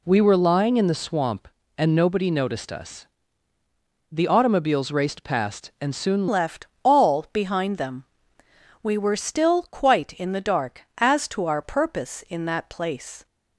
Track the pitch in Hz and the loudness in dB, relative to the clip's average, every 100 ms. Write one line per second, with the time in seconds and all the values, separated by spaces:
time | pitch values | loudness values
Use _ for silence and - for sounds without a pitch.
0 | - 196 208 190 175 175 220 247 190 156 | 4 4 6 4 4 4 2 2 2 0
1 | - 160 127 104 - _ _ - 160 160 | -4 -4 -2 -4 -10 _ _ -2 2 4
2 | 175 180 185 156 127 113 - 85 - - | 2 0 -2 -2 -2 -4 -8 -12 -12 -20
3 | - _ _ _ _ _ _ _ _ _ | -20 _ _ _ _ _ _ _ _ _
4 | _ 156 175 196 254 190 156 143 131 147 | _ -4 2 4 4 2 2 -2 0 -2
5 | 143 - - 131 104 - - _ 143 131 | -2 -4 -4 -2 -2 -6 -20 _ -8 -4
6 | 190 196 196 196 165 - - _ 262 285 | -2 0 0 -2 -2 -6 -20 _ 4 4
7 | 196 147 - 214 190 196 190 190 131 131 | 4 2 -2 -6 -2 -2 -2 -4 -6 -8
8 | - _ _ _ _ _ _ _ 220 208 | -16 _ _ _ _ _ _ _ -4 -2
9 | 202 208 - - 320 349 - - 269 220 | -2 -2 -4 2 2 2 -2 0 2 2
10 | - - 180 196 196 175 131 - _ - | 0 -8 -6 -4 -2 -2 -2 -12 _ -2
11 | 240 294 - - 170 151 - - 320 180 | 2 2 -2 -6 -2 -4 -2 -2 -2 -4
12 | 123 - - 170 165 165 - - 170 - | -10 -14 -12 -8 -6 -6 -8 -8 -8 -8
13 | - - _ _ _ | -14 -20 _ _ _